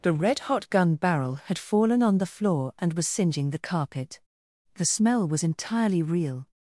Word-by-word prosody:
The 175 - +3
red 205 - +1
hot 270 -1 -2
gun 180 -5 +4
barrel 150 -6 0
had 165 +6 -6
fallen 225 +3 +2
on 215 -5 +4
the 190 -2 -2
floor 165 -11 -1
and 175 -3 -1
was 170 -2 -1
singeing 150 -8 0
the 155 - -6
carpet. 145 -6 -5 0.6
The 180 -4 -3
smell 225 +2 +3
was 155 +1 -1
entirely 180 +4 0
real. 155 -6 -3
170 Hz, 180 wpm, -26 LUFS, 150-210 Hz, 0.6 s, gun